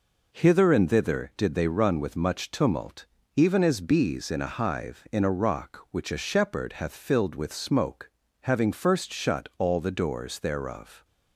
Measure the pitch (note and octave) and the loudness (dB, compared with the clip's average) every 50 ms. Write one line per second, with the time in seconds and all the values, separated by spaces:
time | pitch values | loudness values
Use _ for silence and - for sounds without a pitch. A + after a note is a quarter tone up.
0 | _ _ _ _ _ _ _ - - E3+ F3 F3 G3 F3+ D#3 A2+ F#2+ D#2 A2+ A2 | _ _ _ _ _ _ _ 4 4 6 6 8 6 6 6 6 4 4 4 2
1 | - E2+ D2 B1+ B1 - _ - G#2+ F2+ C#2+ E2+ E2+ E2 E2 G2 A2 G#2 F2+ D2+ | 2 2 -4 -4 -6 -10 _ -2 -2 0 2 0 0 0 2 2 2 2 2 0
2 | C#2+ C#2+ - E2 E2+ F#2 F2 - - - - - D#3+ B2 E2 B1 G1+ - _ - | -2 -4 -4 -2 0 0 -2 -2 -8 -12 -2 0 0 0 0 -2 -4 -10 _ -20
3 | - _ _ _ _ _ _ C3+ D#3+ F#3 F3+ G3 F3+ E3 C3+ G2 F2 D#2+ C#3+ E3+ | -20 _ _ _ _ _ _ 2 2 4 4 4 4 2 2 0 0 0 2 2
4 | C3 E2 C2+ B1+ - - E2 C#2+ C#2+ C2+ - - A#2 G2 D2 B1 B1 B1 B1 - | 2 0 -2 -6 -6 -6 -4 -4 -4 -6 -4 -4 -2 -2 -2 -4 -8 -10 -14 -16
5 | _ - - G#2+ G2 F#2+ F#2+ F2+ G#2+ A2 E2+ C2+ - - - - - _ - F2 | _ -6 -2 0 0 0 0 0 0 0 -2 -2 -6 -14 -20 -20 -20 _ -8 -6
6 | - - - D2 - - - G3 G#3 G3+ - D#2 B1+ - - - F2 D#2 - - | -4 -4 -8 -6 -6 0 2 0 0 2 -2 -6 -6 -8 -8 -8 -8 -8 -8 -12
7 | - - C#3+ A#2+ G#2 F2 C#2+ C2+ D2+ D2+ - - - - C#3+ B2+ F2+ C2 - _ | -2 0 2 2 2 0 -2 -6 -8 -6 -6 -10 -4 -2 0 0 0 -2 -6 _
8 | - _ _ _ _ _ _ _ - - C3 A2 A#2 G#2+ - - - F3+ F#3+ F3 | -20 _ _ _ _ _ _ _ -4 -2 0 0 0 -2 -2 0 0 0 0 0
9 | - - - - - - F2+ C2+ - - _ _ F#2+ F2 F2+ E2+ D#2 F#2+ F#2 A2 | -2 -10 -10 -4 -2 -2 -2 -2 -6 -12 _ _ 0 0 0 0 -2 -4 -2 -2
10 | F2+ D2+ B1+ A#1+ B1 B1 - - - E2 D2 C#2+ C2+ C2 A#1+ A1 A1 - - - | -2 -2 -4 -6 -8 -12 -12 -6 -6 -4 -4 -4 -6 -8 -10 -12 -16 -20 -20 -20
11 | _ _ _ _ _ _ _ | _ _ _ _ _ _ _